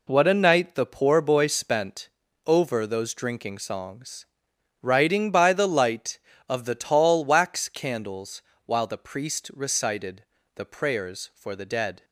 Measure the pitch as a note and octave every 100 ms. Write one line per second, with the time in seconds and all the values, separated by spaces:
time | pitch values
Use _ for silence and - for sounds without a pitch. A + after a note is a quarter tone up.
0 | - C3+ D#3+ G3+ F#3 E3+ F3+ - B2 -
1 | C#3 D#3+ D3 D3 D3 - - A2+ F#2+ -
2 | - _ _ _ - E3 D#3 A#2 G#2+ A2+
3 | A2+ - B2 A#2+ G#2 G2 - G2 F#2 G2+
4 | B2 - - _ _ _ _ _ B2 B2+
5 | D#3+ G3+ G#3+ F3+ F3 F#3 G3+ D3+ B2 A2+
6 | - - _ _ - B2+ A#2+ A#2 - D3
7 | E3 E3 C#3 D#3 F3+ - - - C#3+ A#2+
8 | G2+ F#2+ G2 - _ _ - A#2 A2+ G#2+
9 | - C#3 D3+ - - C#3 C3+ - A#2 G#2
10 | G2 G2 _ _ _ - G2+ - D3 A#2
11 | F#2 F#2+ - _ G#2+ G2 G2 A#2 G#2 F2+
12 | _